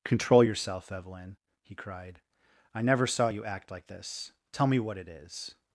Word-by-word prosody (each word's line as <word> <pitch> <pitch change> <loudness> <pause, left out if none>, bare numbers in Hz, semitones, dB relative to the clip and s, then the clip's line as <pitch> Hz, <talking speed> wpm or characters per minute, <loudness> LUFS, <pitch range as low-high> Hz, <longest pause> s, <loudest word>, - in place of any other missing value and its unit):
"Control 120 0 +6
yourself, 100 -4 -2
Evelyn," 95 0 -13 0.3
he - - -20
cried. 90 -2 -14 0.5
"I 110 - -6
never 130 +1 +3
saw 120 -1 +1
you 110 -1 -5
act 95 -3 -10
like - - -15
this. - - -11 0.2
Tell 140 - +1
me 130 -1 +3
what 110 -3 -6
it 90 -2 -14
is." 80 -2 -13
105 Hz, 180 wpm, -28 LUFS, 95-120 Hz, 0.5 s, Control